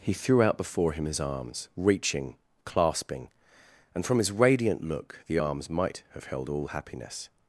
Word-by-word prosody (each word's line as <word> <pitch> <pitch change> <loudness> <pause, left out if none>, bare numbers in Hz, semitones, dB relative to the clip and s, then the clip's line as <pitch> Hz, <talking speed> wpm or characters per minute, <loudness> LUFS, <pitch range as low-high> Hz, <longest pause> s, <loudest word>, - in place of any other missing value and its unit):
He 100 - 0
threw 120 +5 +4
out 110 -2 +4
before 85 -3 0
him 75 0 -4
his 75 -1 -2
arms, 65 -3 -6
reaching, 90 -9 +1 0.3
clasping, - - 0 0.6
and 90 - -3
from 125 +7 +2
his 105 -3 +3
radiant 120 0 +4
look 80 -1 -7
the 80 - -1
arms 75 -3 -1
might 90 +3 -2
have - - -13
held 65 -1 -6
all 75 -1 -4
happiness. 65 -2 -9
80 Hz, 170 wpm, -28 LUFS, 70-100 Hz, 0.6 s, threw